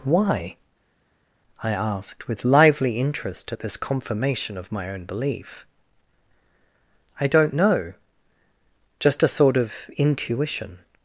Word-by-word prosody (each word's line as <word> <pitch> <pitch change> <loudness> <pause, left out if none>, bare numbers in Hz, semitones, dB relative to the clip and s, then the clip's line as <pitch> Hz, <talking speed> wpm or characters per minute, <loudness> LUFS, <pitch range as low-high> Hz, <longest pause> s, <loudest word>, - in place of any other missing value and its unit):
"Why?" 145 - 0 1.1
I 110 - -1
asked, 105 -2 -5
with 115 -3 -6
lively 135 -3 +6
interest 140 +2 -4
at - - -7
this - - -4
confirmation 125 -4 -3
of 90 +2 -11
my 100 -4 -6
own 95 -2 -9
belief. 115 +9 -6 1.5
"I 140 - +2
don't 155 0 +4
know 155 - +2 1.1
just 145 -1 +3
a - - +4
sort 135 -3 +5
of 120 -3 0 0.2
intuition. 120 -9 -2
125 Hz, 115 wpm, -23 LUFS, 105-145 Hz, 1.5 s, lively